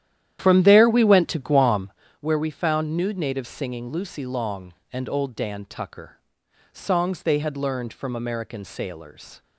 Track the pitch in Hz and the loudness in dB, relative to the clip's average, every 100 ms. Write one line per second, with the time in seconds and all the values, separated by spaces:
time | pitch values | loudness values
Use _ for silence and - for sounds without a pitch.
0 | _ _ _ - 190 185 185 208 233 233 | _ _ _ 0 4 6 8 8 8 4
1 | 220 190 170 151 131 139 131 104 95 _ | 6 6 4 -4 2 4 4 2 -2 _
2 | _ _ 151 156 156 - 165 156 156 165 | _ _ -2 -2 -2 -2 -2 0 -2 -2
3 | 190 190 143 131 123 - 127 120 120 156 | -2 -2 -2 -4 -6 -8 -6 -6 -6 -6
4 | 202 - 127 127 110 98 92 _ _ 127 | -6 -8 -6 -4 -4 -6 -10 _ _ -8
5 | 127 143 139 120 107 101 101 - 98 - | -4 -4 -4 -4 -6 -6 -10 -10 -10 -10
6 | 80 _ _ _ _ _ _ - - 175 | -18 _ _ _ _ _ _ -14 -2 0
7 | 180 185 170 147 151 139 139 131 120 - | 0 -2 -2 0 -2 -4 -4 -4 -6 -8
8 | 131 120 120 117 113 107 98 - 98 82 | -6 -4 -4 -6 -6 -10 -10 -8 -8 -8
9 | 76 - - - _ | -14 -18 -20 -20 _